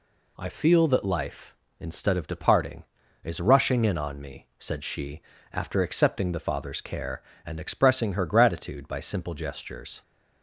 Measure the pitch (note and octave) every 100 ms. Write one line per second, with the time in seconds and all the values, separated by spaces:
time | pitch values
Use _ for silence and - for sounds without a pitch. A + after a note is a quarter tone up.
0 | _ _ _ - F#2 - - E3+ E3 C3
1 | G3 F3 - - - _ _ _ E2 -
2 | - F2+ E2 F2 - G2+ - - - _
3 | _ _ - - F2 C3 - B2 A2+ E2
4 | D2 C#2 C#2 - _ _ - D2 - -
5 | C#2+ D2 _ - _ F#2 F#2+ G2 F2+ -
6 | D3+ - F#2 E2 - C#2+ C#2 C2+ - D2+
7 | C2 C2 _ - - D#2+ D#2+ - C3+ -
8 | G#2+ F#2 E2+ G#2+ A#2 F2 - C#2 C#2 C#2+
9 | - F#2+ F2 D2+ D2+ - - B1 A#1 -
10 | _ _ _ _